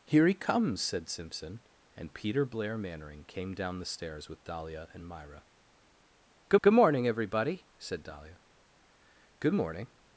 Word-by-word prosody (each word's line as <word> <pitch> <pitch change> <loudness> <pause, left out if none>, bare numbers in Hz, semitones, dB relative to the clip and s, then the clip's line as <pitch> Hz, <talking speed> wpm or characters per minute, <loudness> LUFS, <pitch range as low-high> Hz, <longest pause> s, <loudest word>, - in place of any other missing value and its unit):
"Here 155 +2 +7
he 185 - +5
comes!" 200 - 0
said - - -2
Simpson, 80 -2 -8 0.3
and - - -13
Peter 110 +7 -1
Blair 110 -3 -5
Mannering 75 -7 -10
came 95 0 -8
down 90 -1 -6
the 90 - -10
stairs 80 -4 -8
with - - -15
Dahlia 80 -1 -10
and 85 - -15
Myra. 75 -4 -16 1.0
"Good 200 +1 +7
good 200 +2 +8
morning, 155 - +7
everybody," 115 - -1
said - - -8
Dahlia. 75 +4 -17 1.0
"Good - - +2
morning. - - -2
95 Hz, 150 wpm, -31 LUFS, 80-130 Hz, 1.0 s, good